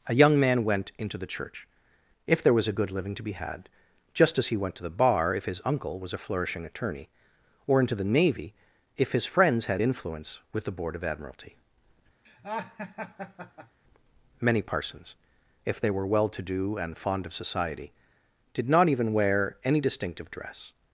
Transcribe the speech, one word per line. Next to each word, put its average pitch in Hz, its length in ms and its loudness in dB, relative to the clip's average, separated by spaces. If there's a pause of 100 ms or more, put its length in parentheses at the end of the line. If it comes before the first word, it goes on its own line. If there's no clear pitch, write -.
A 120 80 0
young 147 240 8
man 127 260 4
went 98 320 0
into - 200 -6
the 90 100 -6
Church, - 400 -12 (580)
if - 160 2
there 127 140 6
was 110 120 4
a 107 60 0
good 98 180 0
living 95 260 -4
to - 60 -10
be 107 120 -6
had, 82 340 -10 (460)
just - 240 6
as 120 100 0
he 117 80 0
went 95 200 -2
to - 60 -12
the 85 80 -6
Bar 95 440 4
if 98 100 -4
his 90 220 -4
uncle 95 340 -2
was 92 140 -8
a 101 40 -8
flourishing 90 460 -4
attorney, 85 460 -8 (560)
or 135 140 4
into 123 160 2
the 98 80 -2
navy 110 500 0 (420)
if - 160 0
his 120 140 0
friends 139 400 4
had 92 160 0
influence 87 640 -4 (100)
with 107 140 -6
the 107 60 -6
Board 85 240 -6
of 85 80 -6
Admiralty. 76 520 -8 (2750)
Many 117 200 2
parsons, - 520 -8 (500)
if - 160 -2
they 107 120 0
were 95 160 -2
well 107 220 2
to 98 120 -8
do 95 360 -4
and 82 200 -8
fond 95 280 -2
of 82 80 -10
society, 85 600 -4 (580)
did 120 160 -2
not 165 220 6
even 120 240 2
wear 101 500 2
any 147 160 4
distinctive 98 520 -4
dress. - 400 -14 (220)